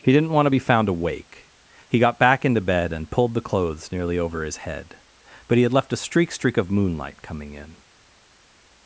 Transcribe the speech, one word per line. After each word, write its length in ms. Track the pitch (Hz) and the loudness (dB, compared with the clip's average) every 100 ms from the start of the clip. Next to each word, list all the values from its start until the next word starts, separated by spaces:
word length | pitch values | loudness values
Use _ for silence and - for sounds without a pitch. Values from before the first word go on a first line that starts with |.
He 100 | - | 4
didn't 180 | 139 160 | 2 2
want 160 | 156 143 | 2 4
to 40 | |
be 100 | 135 | 2
found 280 | - 117 104 | 2 2 2
awake. 600 | 87 85 73 - - _ _ _ - _ | 0 -4 -6 -12 -20 _ _ _ -20 _
He 100 | 120 | 2
got 200 | 120 - | 2 4
back 260 | 123 135 139 | 4 4 2
into 160 | 113 | 0
bed 320 | 92 90 87 | 2 0 0
and 160 | 80 80 | -6 -4
pulled 240 | - 120 | 0 0
the 80 | 113 | -2
clothes 500 | - 98 87 78 - | -2 -2 0 -4 -8
nearly 260 | 92 87 87 | -6 -4 -2
over 260 | 85 82 | -4 -4
his 140 | 78 - | -8 -8
head; 380 | - 71 - - _ _ - - - | -10 -12 -14 -20 _ _ -20 -20 0
but 120 | 120 | 2
he 60 | |
had 100 | 120 | 4
left 180 | 131 - | 2 -2
a 60 | 123 | -8
streak 340 | - 170 170 | -2 0 0
streak 240 | - 127 120 | 0 0 0
of 140 | 90 | 0
moonlight 520 | 101 95 78 69 - | 0 0 -2 -8 -14
coming 300 | - 78 73 | -14 -12 -12
in. 240 | 73 73 82 _ _ _ _ _ _ _ _ _ _ | -16 -18 -20 _ _ _ _ _ _ _ _ _ _